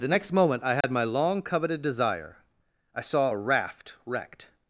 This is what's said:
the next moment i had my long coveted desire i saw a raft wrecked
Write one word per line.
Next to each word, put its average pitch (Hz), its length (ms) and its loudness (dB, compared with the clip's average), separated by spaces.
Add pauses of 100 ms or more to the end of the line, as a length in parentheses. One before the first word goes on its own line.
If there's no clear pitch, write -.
the 127 60 -4
next 190 240 0
moment 160 320 4
i 127 100 2
had 135 160 0
my 123 140 0
long 156 400 0
coveted 160 400 -2
desire 110 540 -2 (560)
i 117 80 -8
saw 135 320 2
a 107 80 -2
raft 107 560 -2 (100)
wrecked - 460 -8 (200)